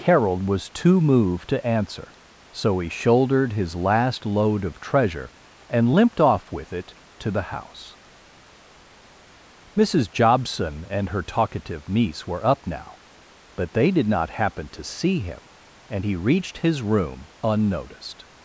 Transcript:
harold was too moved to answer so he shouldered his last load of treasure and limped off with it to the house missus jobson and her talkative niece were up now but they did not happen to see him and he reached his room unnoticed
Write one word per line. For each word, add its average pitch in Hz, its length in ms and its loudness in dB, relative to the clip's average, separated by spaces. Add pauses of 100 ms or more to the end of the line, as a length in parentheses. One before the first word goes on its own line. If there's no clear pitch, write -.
harold 98 480 2
was 98 200 -2
too 185 300 4
moved 120 500 4
to 131 160 -2
answer 113 460 -2 (400)
so 98 280 0
he 85 100 -4
shouldered 127 640 2
his 90 220 -2
last 104 500 0
load 104 400 0
of 82 140 -8
treasure 78 520 -2 (380)
and 120 240 2
limped 220 280 4
off 131 320 2
with 73 200 -8
it 90 220 -8 (240)
to - 120 -4
the 95 140 -2
house - 520 -14 (1800)
missus 196 320 2
jobson 113 840 0
and 98 200 -2
her 92 120 -4
talkative 95 680 -4
niece 95 380 -2
were 87 180 -6
up 131 220 0
now 73 320 -10 (580)
but 90 180 -6
they 143 180 2
did 143 160 2
not 85 220 0
happen 87 400 -4
to - 140 -16
see 180 360 -4
him 82 320 -12 (360)
and 101 180 -6
he 101 120 -2
reached 123 440 -2
his 160 220 -2
room 85 460 -2 (140)
unnoticed 107 840 -2 (200)